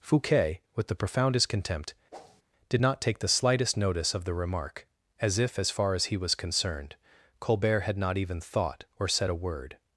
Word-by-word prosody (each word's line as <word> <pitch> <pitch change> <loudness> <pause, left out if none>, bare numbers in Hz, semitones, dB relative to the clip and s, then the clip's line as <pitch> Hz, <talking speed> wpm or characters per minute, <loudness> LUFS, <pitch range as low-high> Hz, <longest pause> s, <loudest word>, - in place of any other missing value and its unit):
Fouquet, 145 - +2
with - - -2
the - - -3
profoundest 130 -2 +2
contempt, 95 -7 -4 0.8
did 125 -1 +2
not 130 +2 +3
take 115 -4 0
the - - +4
slightest 130 -2 +3
notice 90 -5 +1
of 100 -4 -5
the 90 - -3
remark, 90 0 -5 0.3
as 105 -3 +1
if, 125 -1 0
as 100 0 +2
far 100 -2 0
as 90 - +2
he 105 - -3
was 90 -3 +2
concerned, 85 -5 -2 0.4
Colbert 110 -1 +2
had 105 0 -3
not 95 -1 -1
even 90 -3 -4
thought - - -3
or - - -2
said 95 - +2
a 90 - -1
word. 85 -1 -8
100 Hz, 185 wpm, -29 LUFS, 90-115 Hz, 0.8 s, the